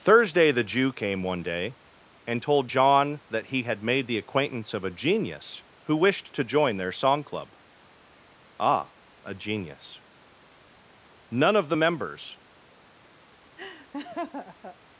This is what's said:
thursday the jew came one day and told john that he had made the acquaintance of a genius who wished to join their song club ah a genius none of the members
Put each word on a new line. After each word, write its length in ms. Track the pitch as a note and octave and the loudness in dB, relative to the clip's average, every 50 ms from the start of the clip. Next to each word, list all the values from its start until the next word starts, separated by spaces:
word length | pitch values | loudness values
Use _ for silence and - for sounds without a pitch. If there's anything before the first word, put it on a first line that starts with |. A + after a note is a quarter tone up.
thursday 500 | - F3+ G#3+ A#3 A#3 F#3 D3+ F3 E3 D3+ | 6 8 6 8 6 4 4 4 4 6
the 120 | C3 A#2+ A2+ | 4 2 0
jew 280 | F#2+ G#2 B2+ C3 C3+ | 0 0 0 0 0
came 300 | C3 - A2+ G2+ G2 F#2+ | 0 -2 -2 -2 -2 -2
one 220 | F#2 F#2 F#2 F2 E2+ | -2 -2 -4 -4 -4
day 320 | E2+ E2+ F2 F2+ A2 - - - - - - - - _ _ _ | -4 -4 -4 -4 -6 -8 -14 -20 -20 -20 -20 -20 -20 _ _ _
and 160 | - A#2 A#2+ | -6 -6 -4
told 300 | - D3 D3 C#3+ C3 | 0 2 2 2 0
john 520 | A#2+ B2 C3 C3 C#3 C#3 C#3 C#3 C#3+ D3 C#3+ _ _ | 0 2 4 4 6 6 4 4 2 -4 -8 _ _
that 160 | A2+ A2 G#2 | -6 -6 -4
he 160 | - C3+ C3 A2+ | -2 -4 -4 -2
had 180 | A#2+ A2+ G#2 | -2 -4 -2
made 240 | G#2 A2+ B2+ C3+ C3 | 0 0 0 0 0
the 140 | A#2 A#2 G#2 | -2 -4 -4
acquaintance 560 | F#2 - - C3+ C#3 - C3 A#2 G#2 - - | -4 0 0 0 0 0 -4 -8 -8 -6 -8
of 80 | G#2 F2+ | -6 -6
a 80 | F#2+ | -6
genius 720 | F2+ E2+ A2 D3+ G3+ A3+ E3+ F#2 D#2 C#2+ - - - - - _ _ _ _ | -8 -4 0 0 0 0 0 -4 -8 -10 -14 -16 -16 -18 -20 _ _ _ _
who 100 | - D3+ | -4 0
wished 400 | D#3 F3 G3 F#3 - - - - | 2 2 2 2 0 -12 -8 -6
to 80 | - C3 | -6 -4
join 340 | A2 B2 D3 D3+ C3 G#2 | 0 2 2 2 2 0
their 140 | F#2+ F#2 F#2 | -2 -4 -4
song 320 | F#2 - - C3+ C#3 D3 C#3+ | -4 0 2 2 2 2 -2
club 320 | - - D#2+ C#2+ - - - _ _ _ _ _ - - _ - _ - _ - _ _ _ _ - _ - | -8 -10 -10 -10 -12 -18 -20 _ _ _ _ _ -20 -20 _ -20 _ -20 _ -20 _ _ _ _ -20 _ 0
ah 320 | G#2 C3 C#3+ F#2+ C#2+ - _ _ _ _ _ _ - | 2 2 2 2 -2 -6 _ _ _ _ _ _ -12
a 100 | - G2 | -12 -12
genius 680 | F#2+ - G#2 G#2+ G#2+ F#2 D2+ C#2+ - - - - - - _ _ - - - _ _ - _ - _ _ _ _ _ _ - - - _ - _ - _ _ | -10 -6 -4 -4 -4 -4 -8 -12 -16 -18 -18 -20 -20 -20 _ _ -20 -20 -20 _ _ -20 _ -20 _ _ _ _ _ _ -20 -20 -20 _ -20 _ -20 _ _
none 240 | A2+ B2 D3+ F3+ G#3+ | 0 4 4 4 4
of 140 | G#3 E3+ C#3 | 4 2 2
the 80 | E3+ | 0
members 640 | D#3 D#3 E3+ F3 C#3+ G#2 D#2 C#2+ - - - - _ _ _ _ _ - - _ _ _ - _ _ - - _ _ - _ _ _ _ _ _ - F#4+ G4 F4+ D#4 C#4 - - C#4+ - F4+ E4+ E4 E4+ - - A#3 F#3 F#3 F3 - - F#3+ - _ - _ - | 2 2 2 0 -2 -6 -10 -10 -12 -16 -16 -18 _ _ _ _ _ -20 -20 _ _ _ -20 _ _ -20 -20 _ _ -20 _ _ _ _ _ _ -16 -16 -16 -16 -20 -20 -14 -14 -12 -12 -10 -8 -8 -8 -8 -10 -14 -14 -14 -20 -18 -18 -20 -20 _ -20 _ -20